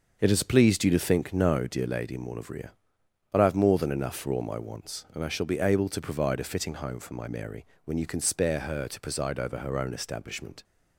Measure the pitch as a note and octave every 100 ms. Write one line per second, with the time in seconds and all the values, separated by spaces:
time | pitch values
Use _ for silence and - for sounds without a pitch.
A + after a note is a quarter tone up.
0 | _ _ G#2 G2+ - C3 A2+ F#2+ G2 F2
1 | - F2+ - F#2 F#2 C#2+ B1 B1+ B1 A#1+
2 | A#1+ B1+ B1 A#1 A1+ - - _ _ _
3 | _ _ _ G2 G2 F#2 G2+ F#2 D#2 C#2
4 | B1+ - C#2 B1+ A1 A1+ A1 A1 - -
5 | - D2+ D#2+ - E2+ D#2 F#2+ G2 G2 -
6 | - D2+ C#2+ B1+ C2 F#2 - D2+ C#2 B1
7 | - B1 A#1 A#1 G#1+ G#1+ - _ - E2
8 | E2 E2+ - - E2+ D#2 C#2 D2+ B1 -
9 | D2+ C#2+ C#2 B1+ B1+ B1 C2+ C2+ B1+ A#1+
10 | - A#1+ - - - - _ _ _